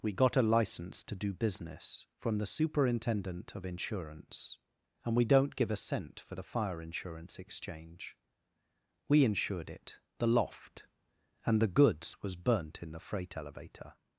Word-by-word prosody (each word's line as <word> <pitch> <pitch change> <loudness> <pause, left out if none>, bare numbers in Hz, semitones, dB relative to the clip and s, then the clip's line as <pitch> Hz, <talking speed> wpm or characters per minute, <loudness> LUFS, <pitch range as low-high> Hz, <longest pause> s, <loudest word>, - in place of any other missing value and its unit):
We 105 -1 0
got 130 +5 +4
a 130 - +7
license 110 -6 +2
to - - -6
do 100 +1 -2
business 90 -6 -3
from 110 -2 -1
the 105 - -1
Superintendent 115 - 0
of 100 -3 -8
Insurance, 90 -4 -5 0.5
and 115 -1 +1
we 120 0 +5
don't 135 +4 +5
give 125 -4 +1
a 110 - 0
cent 100 - -3
for - - -11
the - - -7
Fire 100 -7 -3
Insurance 80 0 -6
Exchange. 80 +1 -8 0.9
We 145 -2 +8
insured 100 -5 0
it - - -11 0.2
the 120 - +1
loft, 115 -4 0 0.6
and 110 -1 +4
the 110 - +5
goods 90 - +4
was 95 -3 -4
burnt 90 -4 0
in 80 -2 -9
the 80 - -9
freight 95 0 -6
elevator." 75 -2 -11
100 Hz, 155 wpm, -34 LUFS, 85-115 Hz, 0.9 s, We